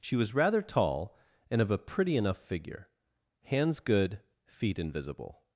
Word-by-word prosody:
She - - -3
was 115 -2 +1
rather 195 +10 +4
tall, - - 0 0.4
and 115 - +3
of 110 - +2
a 105 - +2
pretty 175 - 0
enough 95 -5 0
figure; 90 -5 -9 0.5
hands 150 +3 +1
good; 100 -3 +2 0.2
feet 105 -5 -3
invisible. 75 -4 -8
105 Hz, 150 wpm, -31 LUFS, 95-140 Hz, 0.5 s, rather